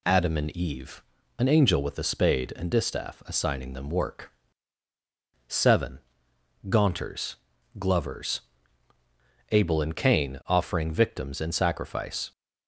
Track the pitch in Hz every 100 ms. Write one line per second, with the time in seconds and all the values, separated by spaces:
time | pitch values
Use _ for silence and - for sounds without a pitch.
0 | - 92 82 78 76 - 87 67 65 -
1 | _ _ _ - 131 156 127 80 71 -
2 | - - 87 67 64 - 85 95 - -
3 | - - - - 80 67 64 67 69 87
4 | 60 - - _ _ _ _ _ _ _
5 | _ _ _ _ _ - 123 107 64 65
6 | _ _ _ _ _ _ 98 107 101 85
7 | 55 50 - - _ _ _ 107 95 92
8 | 71 - - - _ _ _ _ _ _
9 | _ _ _ _ _ 107 87 80 76 -
10 | 127 95 69 67 - 90 - 87 80 80
11 | 113 - 69 - 80 - 87 80 64 53
12 | 52 - - _ _ _